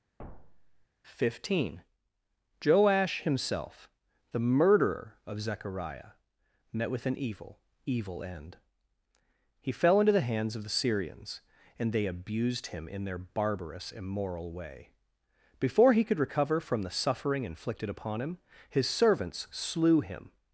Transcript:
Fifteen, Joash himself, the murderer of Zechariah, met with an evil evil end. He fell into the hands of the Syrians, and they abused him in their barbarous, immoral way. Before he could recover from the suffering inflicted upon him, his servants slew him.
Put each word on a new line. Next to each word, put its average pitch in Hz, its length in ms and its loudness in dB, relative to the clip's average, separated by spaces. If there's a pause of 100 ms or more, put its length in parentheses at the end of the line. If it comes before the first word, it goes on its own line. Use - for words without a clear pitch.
(1040)
Fifteen, 117 760 -2 (800)
Joash 196 600 4
himself, - 680 -4 (420)
the 120 80 -2
murderer 131 840 4
of 104 140 -6
Zechariah, 95 720 -6 (640)
met 113 160 -2
with 123 160 -4
an 131 100 -2
evil - 440 -8 (260)
evil 98 360 -4
end. 82 360 -10 (1040)
He 131 100 -4
fell 180 280 4
into 208 120 6
the 180 140 2
hands 110 300 -2
of 107 80 -6
the 104 60 -12
Syrians, 104 720 -2 (360)
and 113 160 -2
they 107 120 2
abused 107 600 -4
him - 200 -8
in 98 180 -6
their 92 140 -6
barbarous, 92 720 -4
immoral 92 580 -6
way. 76 400 -12 (680)
Before 233 340 6
he 220 100 4
could 185 160 0
recover 147 400 0
from 117 220 -2
the 90 80 -4
suffering 139 540 -2
inflicted 104 440 -6
upon 107 320 -6
him, 165 200 -6 (280)
his 131 220 0
servants 185 600 2
slew 165 500 2
him. 87 320 -12 (200)